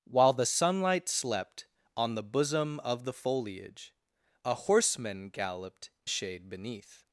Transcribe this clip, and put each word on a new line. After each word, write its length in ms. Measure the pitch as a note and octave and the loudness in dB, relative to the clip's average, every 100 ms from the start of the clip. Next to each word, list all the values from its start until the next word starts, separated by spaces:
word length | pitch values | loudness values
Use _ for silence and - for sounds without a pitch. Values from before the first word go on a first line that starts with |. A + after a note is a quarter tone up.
While 280 | - B2+ C3 | 2 6 8
the 120 | B2+ | 6
sunlight 640 | A#2+ - E3+ F#3+ F#3 F#3 - | 0 2 2 2 2 0 -2
slept 600 | - B2+ G#2 F#2+ - - _ _ | -4 -2 -2 -4 -12 -20 _ _
on 200 | - A#2 | -2 0
the 80 | A2 | -2
bosom 560 | G#2 C3 C#3+ D#3 D3+ D3+ | -2 0 2 0 -2 -4
of 260 | A#2+ B2 | -4 -4
the 80 | B2+ | -4
foliage, 800 | - B2+ C3 G#2+ F#2 F#2+ - - _ _ _ _ _ | -6 -2 -2 -4 -10 -14 -16 -20 _ _ _ _ _
a 120 | B2 | -4
horseman 760 | A#2+ - G#3+ - - A2+ G2 G2 | -2 4 4 4 0 -6 -8 -10
galloped 640 | - F#2+ F2+ F#2 _ - _ - | -4 -4 -4 -10 _ -20 _ -6
shade 420 | - G2 F2+ F#2 | -4 -4 -8 -10
beneath. 520 | F#2 G#2+ G#2+ - - _ | -10 -8 -10 -14 -20 _